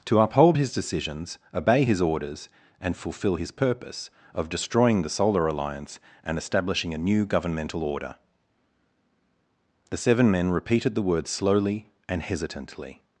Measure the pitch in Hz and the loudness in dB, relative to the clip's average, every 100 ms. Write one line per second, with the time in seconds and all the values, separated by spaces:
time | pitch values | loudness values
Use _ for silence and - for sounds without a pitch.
0 | - 107 107 127 170 156 131 - - 85 | 4 4 6 8 6 6 0 -4 -4 -6
1 | 76 76 87 - _ 82 80 127 123 92 | -6 -8 -10 -14 _ -2 2 4 4 2
2 | 85 78 73 73 - _ _ _ 92 87 | 2 0 -6 -12 -16 _ _ _ -6 -4
3 | 85 - 104 85 82 - 131 123 - - | -8 -4 -2 -2 -4 -2 -2 -2 -8 -14
4 | - _ _ - 80 85 - 117 120 107 | -16 _ _ -8 -6 -6 -2 4 4 4
5 | 78 - 101 98 80 76 71 71 73 - | -2 0 0 2 0 -2 -6 -8 -12 -18
6 | _ - - 82 - 101 90 90 87 80 | _ -14 -6 -6 -2 -2 0 -4 -4 -4
7 | 87 107 101 92 85 80 76 85 76 71 | 0 0 2 -2 -2 -4 -6 -4 -4 -6
8 | 65 - _ _ _ _ _ _ _ _ | -8 -14 _ _ _ _ _ _ _ _
9 | _ _ _ _ _ _ _ _ _ 90 | _ _ _ _ _ _ _ _ _ -2
10 | 127 117 120 92 90 85 - 117 131 110 | 2 6 6 4 2 0 2 0 2 -2
11 | 92 82 73 - 98 101 101 107 - _ | 0 0 -2 -2 2 2 0 -4 -10 _
12 | - 92 - 87 78 76 67 - 67 - | -6 -6 -4 -6 -6 -10 -14 -14 -16 -18
13 | _ _ | _ _